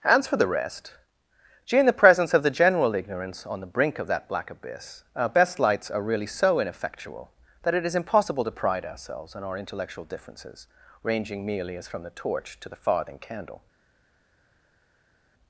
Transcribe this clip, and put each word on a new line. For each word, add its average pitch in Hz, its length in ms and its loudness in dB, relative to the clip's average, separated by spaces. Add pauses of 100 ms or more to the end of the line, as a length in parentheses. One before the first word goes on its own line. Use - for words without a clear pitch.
As 269 220 6
for - 100 0
the 120 120 4
rest; 76 480 -6 (720)
gee 240 100 4
in 277 80 6
the 247 80 6
presence 180 400 8
of 156 80 6
the 147 80 2
general 156 460 4
ignorance 92 500 -6
on 98 160 -6
the 95 60 -10
brink 131 320 0
of 92 80 -4
that 85 220 -2
black 92 220 -6
abyss, - 540 -14 (100)
our 123 140 0
best 175 300 2
lights 107 320 2
are 104 100 -2
really 107 260 -2
so 185 320 2
ineffectual, 85 760 -8 (320)
that 170 100 2
it 175 100 0
is 170 100 -2
impossible 170 500 2
to 107 60 -2
pride 92 360 -2
ourselves 78 500 -12
on 98 80 -10
our 95 140 -6
intellectual 95 480 -8
differences, - 600 -14 (360)
ranging 110 420 -4
merely 92 320 -4
as 87 100 -12
from - 160 -10
the 85 80 -12
torch - 500 -6
to - 100 -14
the 92 60 -14
farthing 80 420 -2
candle. 95 440 -12 (1900)